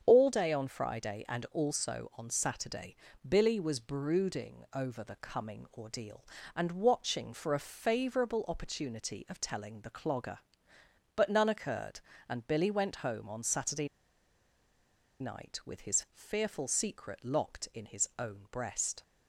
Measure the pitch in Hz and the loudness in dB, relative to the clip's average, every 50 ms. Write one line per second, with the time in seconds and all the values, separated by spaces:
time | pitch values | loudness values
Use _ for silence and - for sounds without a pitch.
0 | - - 233 254 269 277 247 220 180 160 156 139 135 131 - - 131 120 120 113 | 10 12 12 12 12 8 6 2 2 4 2 2 0 -2 -2 -2 -2 -2 -2 -2
1 | - 107 101 107 - - 120 120 120 - - 170 151 147 147 - - - 120 120 | -4 -4 -6 -6 -6 -6 -6 -6 -6 -4 0 0 0 2 0 -2 -2 -2 -4 -6
2 | 117 110 - - 117 117 - - - 139 117 - - - - 107 - 92 - _ | -6 -10 -12 -12 -8 -4 -2 0 0 0 -2 -4 -8 -8 -8 -10 -10 -12 -16 _
3 | - - - - - 135 160 202 220 226 233 208 170 156 147 120 113 - 139 139 | -20 -20 -20 -18 -4 4 4 6 6 6 4 2 0 0 -2 -2 -4 -4 -4 -2
4 | 139 147 165 185 190 185 - 139 110 110 123 120 117 _ - 135 131 131 117 120 | 0 2 4 4 4 2 -2 -4 -8 -8 -12 -18 -20 _ -4 -4 -4 -4 -4 -8
5 | 104 - 104 _ - - - 127 107 110 104 113 123 - - 127 110 110 - 123 | -10 -10 -10 _ -12 -6 -6 -6 -6 -6 -10 -12 -16 -16 -14 -14 -12 -10 -8 -8
6 | 110 104 104 - _ - - - - - - - 175 170 175 185 202 240 247 - | -8 -10 -12 -16 _ -18 -18 -16 -16 -10 -4 -2 -2 -2 -2 4 6 4 4 4
7 | - - - 143 - - - - - 156 147 143 - - - - - 226 226 247 | 0 -2 -2 -2 -4 -8 -10 -4 0 0 0 0 0 -6 -14 -2 2 2 2 2
8 | 262 254 - 262 247 214 233 220 - - 165 - - - - - 151 127 113 110 | 0 0 2 0 0 2 0 -2 -2 -2 -4 -4 -4 -8 -4 -4 -4 -4 -4 -6
9 | - - 110 101 110 - - - - - - 104 104 104 113 107 104 113 - - | -6 -8 -8 -8 -10 -12 -8 -8 -4 -4 -4 -6 -6 -8 -12 -12 -12 -12 -14 -4
10 | - 160 143 123 - - 98 - _ _ _ _ _ _ - - - - _ _ | -2 -2 -2 0 -2 -6 -10 -10 _ _ _ _ _ _ -20 -20 -20 -20 _ _
11 | _ _ _ - 226 - 202 214 214 220 208 - - - 113 101 - 52 - - | _ _ _ 2 2 6 6 6 6 4 2 0 -2 -4 -2 -2 -4 -8 -10 -16
12 | _ - - - - - 123 120 113 - 151 156 175 208 202 208 196 196 - - | _ -20 -20 -20 -8 -6 -6 -6 0 2 2 4 4 4 4 2 0 0 -2 -4
13 | - 131 113 107 107 101 104 113 117 - - 151 123 - 143 151 147 143 _ _ | -2 -2 -2 -2 -6 -8 -8 -4 0 0 0 0 0 -2 -2 -2 -4 -4 _ _
14 | _ _ _ _ _ _ _ _ _ _ _ _ _ _ _ _ _ _ _ _ | _ _ _ _ _ _ _ _ _ _ _ _ _ _ _ _ _ _ _ _
15 | _ _ _ _ 135 120 - - - - - - - - 95 - - - 98 - | _ _ _ _ -8 -8 -6 -8 -12 -10 -12 -12 -8 -8 -10 -10 -6 0 0 0
16 | - _ _ - - - - 208 220 208 - - 139 - - - - 208 - - | 0 _ _ -20 -8 -2 0 2 2 0 0 -4 0 2 2 2 2 0 -4 -6
17 | - - 98 - - 123 135 151 110 - - - - - - 117 104 - - 101 | -10 -10 -10 -8 -4 2 2 2 2 2 -4 -10 -10 -8 -8 -12 -10 -10 -2 -2
18 | - - _ - 123 110 101 101 98 - - 123 123 101 - - - - - - | -2 -2 _ -6 -6 -6 -6 -12 -16 -10 -6 -6 -4 -4 -2 -2 -2 -2 -4 -8
19 | - _ _ _ _ | -14 _ _ _ _